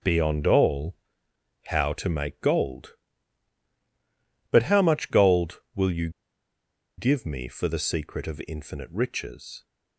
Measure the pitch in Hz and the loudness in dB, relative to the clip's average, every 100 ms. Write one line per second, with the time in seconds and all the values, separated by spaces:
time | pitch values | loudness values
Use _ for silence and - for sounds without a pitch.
0 | 92 82 78 76 80 131 107 69 80 - | 2 2 2 2 4 4 4 0 -6 -10
1 | _ _ _ _ _ _ - 78 73 76 | _ _ _ _ _ _ -4 -2 -2 -2
2 | 95 78 73 - 143 170 73 64 - _ | -4 -2 -4 -2 0 0 -2 -8 -16 _
3 | _ _ _ _ _ _ _ _ _ _ | _ _ _ _ _ _ _ _ _ _
4 | _ _ _ _ _ 120 120 202 180 151 | _ _ _ _ _ 2 4 4 4 0
5 | - 110 98 90 85 - _ 98 95 85 | 2 4 6 4 0 -10 _ -2 0 0
6 | 82 - _ _ _ _ _ _ _ - | -4 -6 _ _ _ _ _ _ _ -4
7 | 117 143 87 67 62 - 87 78 - 82 | 0 0 -2 -6 -8 -4 -4 -2 -2 -4
8 | 78 80 76 73 - 78 - 73 64 87 | -4 -8 -6 -8 -8 -10 -8 -10 -8 -4
9 | 120 - 58 60 - - _ _ _ | -4 -4 -10 -14 -16 -18 _ _ _